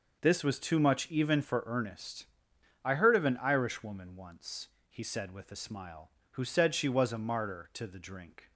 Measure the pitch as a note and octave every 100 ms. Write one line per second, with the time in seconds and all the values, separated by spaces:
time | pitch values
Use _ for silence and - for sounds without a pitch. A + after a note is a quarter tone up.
0 | _ _ D3+ F3 C#3+ C3 - D#3+ D3 C3
1 | - D#3 D3+ D3+ C3+ A#2+ - A#2+ G#2 F2+
2 | - - - _ _ _ _ _ C3 C#3
3 | A3+ A3 D3 B2 B2+ C#3 A#2+ - G#2+ G2
4 | F2+ F2+ F2+ E2+ - - - _ _ -
5 | A2 A2+ G2 F#2+ - G2+ - G#2 F2+ D#2
6 | D#2+ _ _ - B2+ - E3 - C#3+ B2+
7 | B2 A2+ A2+ A#2 G#2+ F2 E2 - A2 F#2
8 | F2+ F#2+ E2+ - -